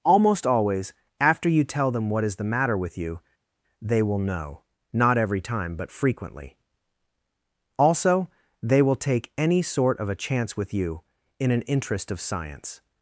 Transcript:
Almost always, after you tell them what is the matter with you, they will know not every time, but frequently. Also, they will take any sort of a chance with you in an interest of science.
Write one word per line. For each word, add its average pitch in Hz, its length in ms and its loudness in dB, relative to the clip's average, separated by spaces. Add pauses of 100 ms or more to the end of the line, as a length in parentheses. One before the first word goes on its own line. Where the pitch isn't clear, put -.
Almost 208 440 4
always, 104 460 2 (260)
after 156 280 4
you 160 160 4
tell 139 280 0
them 110 180 -2
what 107 140 0
is 104 140 -2
the 104 60 -6
matter 117 340 0
with 90 200 -4
you, 82 220 -6 (640)
they 110 220 2
will 104 160 0
know 87 420 -4 (320)
not 120 240 2
every 101 240 0
time, 90 340 -6
but 85 160 -10
frequently. 71 680 -6 (1200)
Also, 175 520 2 (320)
they 131 200 4
will 135 140 4
take 123 420 -4
any 170 240 2
sort 127 380 -2
of 104 100 -4
a 98 60 -2
chance 120 420 -4
with 101 160 -6
you 87 280 -4 (380)
in 127 120 0
an 120 120 0
interest 135 480 -4
of 90 80 -6
science. 78 640 -10 (200)